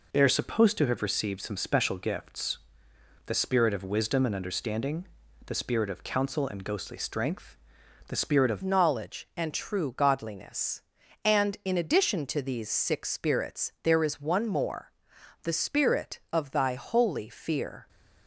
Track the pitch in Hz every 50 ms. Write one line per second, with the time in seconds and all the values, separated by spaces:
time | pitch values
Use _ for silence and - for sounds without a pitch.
0 | _ - - 147 139 127 - - 127 - - - 233 202 - - 156 123 123 -
1 | 107 98 - - - 104 98 95 - - 104 - - - - - - - 98 92
2 | - 110 101 90 - - - - - - - - - - - - - - - -
3 | - - - - _ - 113 - - - 127 123 117 113 101 95 95 95 101 110
4 | 110 - - 131 131 120 101 98 92 92 - - - 113 107 110 120 139 151 165
5 | 180 - - - - - - - - - 113 - - - 123 113 107 98 90 -
6 | - - - 127 135 135 - 156 143 - 101 98 95 - 104 98 - - 101 98
7 | - - - 110 113 143 185 - - - - _ - - _ - - - - -
8 | - - - - - - 147 143 131 120 107 92 190 190 190 190 180 160 139 117
9 | 98 - - - - _ _ - 165 160 - - - - 214 196 165 131 117 -
10 | 143 143 135 123 117 110 104 95 90 90 - - - - - - _ _ _ _
11 | _ - - _ _ 214 214 208 208 202 196 - _ 190 185 175 165 156 302 381
12 | 381 - - 165 143 - - 151 131 135 127 117 107 - - - - - 156 -
13 | - - - - - 156 135 117 85 - - - - - _ _ - 160 160 160
14 | 160 151 - - 143 151 170 202 233 226 185 151 127 101 52 - - - _ _
15 | _ _ - - - - - _ - 170 160 - - - - 196 294 240 147 101
16 | 82 _ - - _ _ - 165 147 139 - 147 135 131 127 131 - - - 240
17 | 240 208 147 120 104 110 - - - - 160 139 113 - - - - _ _ _
18 | _ _ _ _ _